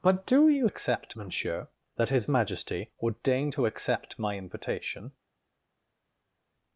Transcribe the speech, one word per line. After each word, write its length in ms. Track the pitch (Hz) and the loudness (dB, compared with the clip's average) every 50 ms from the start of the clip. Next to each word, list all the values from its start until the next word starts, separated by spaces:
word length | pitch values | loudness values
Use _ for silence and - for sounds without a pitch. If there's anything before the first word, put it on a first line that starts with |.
"But 240 | - 185 190 185 - | 4 4 2 2 0
do 220 | - 247 285 302 | 2 4 6 6
you 200 | 311 294 277 262 | 6 4 4 2
accept, 520 | 208 - - - - 120 - - _ - | 0 0 0 -2 -2 -2 -2 -4 _ 0
monsieur, 520 | 113 104 92 - - - 90 82 87 - - _ _ _ _ _ | 0 2 2 -6 -4 -2 -2 -4 -4 -6 -10 _ _ _ _ _
that 120 | - 117 - | -2 0 2
his 180 | 135 127 107 | 2 0 0
majesty 640 | - 143 123 110 - 95 - - - 95 87 104 _ _ _ | 2 0 0 2 0 -2 -4 -4 -4 -4 -6 -6 _ _ _
would 220 | 117 117 107 _ | -4 -4 -4 _
deign 300 | - 135 127 131 147 147 | 0 0 0 0 0 -2
to 160 | - 147 127 | 0 0 0
accept 520 | 110 - - - - 120 - - _ - | 0 0 -2 -2 -2 -2 -4 -4 _ -8
my 200 | - 110 104 101 | -4 -4 -4 -4
invitation?" 720 | 98 95 90 - 107 - - 107 90 - - - - 104 147 _ _ _ _ _ _ _ _ _ _ _ _ _ _ _ _ _ _ _ _ _ _ _ _ _ _ _ _ _ _ _ _ _ | -4 -8 -10 -12 -10 -6 -6 -6 -6 -6 -10 -10 -10 -12 -14 _ _ _ _ _ _ _ _ _ _ _ _ _ _ _ _ _ _ _ _ _ _ _ _ _ _ _ _ _ _ _ _ _